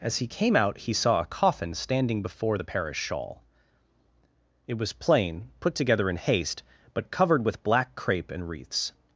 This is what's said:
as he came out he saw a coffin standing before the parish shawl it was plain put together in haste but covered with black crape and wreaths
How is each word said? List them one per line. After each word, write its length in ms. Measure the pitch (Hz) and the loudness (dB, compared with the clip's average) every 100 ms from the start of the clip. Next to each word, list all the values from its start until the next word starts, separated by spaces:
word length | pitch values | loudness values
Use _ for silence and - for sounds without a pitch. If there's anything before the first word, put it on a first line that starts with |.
as 160 | 139 - | -2 -4
he 100 | 120 | -6
came 280 | - 226 | -2 2
out 240 | 175 101 - | 4 4 0
he 140 | - | -4
saw 280 | 107 120 92 | 0 4 2
a 40 | |
coffin 500 | 82 - 196 - 87 | 0 2 2 2 -6
standing 460 | 82 - 131 123 110 | -6 -2 0 0 0
before 360 | 95 - 110 | -4 -4 -2
the 80 | 104 | -2
parish 380 | 87 98 80 71 | -2 -4 -4 -6
shawl 440 | - 78 52 - _ _ _ _ _ _ _ _ _ _ _ _ - | -6 -6 -6 -12 _ _ _ _ _ _ _ _ _ _ _ _ -8
it 100 | 113 | -4
was 160 | 110 | -4
plain 560 | - - 147 90 82 117 - | -2 4 4 4 -4 -12 -4
put 160 | 180 | -4
together 360 | - 127 110 95 | 0 2 2 2
in 60 | 87 | 0
haste 460 | - 104 82 - _ _ _ | 0 0 0 -8 _ _ _
but 180 | - - | -8 -6
covered 340 | - 185 151 | 0 4 4
with 180 | 110 - | 2 -2
black 320 | 104 117 127 | 2 2 2
crape 360 | - - 92 - | -4 -2 -2 -2
and 180 | 80 85 | -8 -6
wreaths 440 | 78 64 - - _ _ | -10 -6 -6 -6 _ _